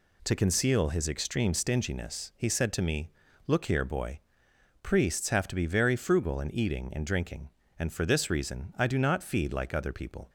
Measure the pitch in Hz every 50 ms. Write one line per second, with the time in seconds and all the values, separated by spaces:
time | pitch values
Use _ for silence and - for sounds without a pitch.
0 | _ _ _ _ - - 113 - 104 92 87 - - 131 131 110 80 73 78 87
1 | 78 80 71 - - - - - 120 95 85 - - - 123 127 110 - 67 62
2 | 58 53 - - - - _ _ 120 113 - - 127 107 - - 92 82 78 73
3 | 73 - _ _ _ _ _ _ - - 143 165 - - 85 71 65 65 - 67
4 | 60 60 69 - _ _ _ _ _ _ _ _ _ _ _ _ - - 196 196
5 | 135 90 - - - - 120 101 95 - 95 92 85 78 90 107 117 123 127 120
6 | - - 180 185 113 82 69 67 71 73 - 120 113 95 71 64 64 64 - 76
7 | 78 76 98 90 85 - - - 69 71 _ _ _ _ _ - 85 80 - -
8 | 85 82 131 151 - - 85 73 69 - 64 64 71 - - - 123 120 131 135
9 | 131 139 170 - - - - 104 76 67 65 67 65 - - 78 69 71 - -
10 | - 55 - - - -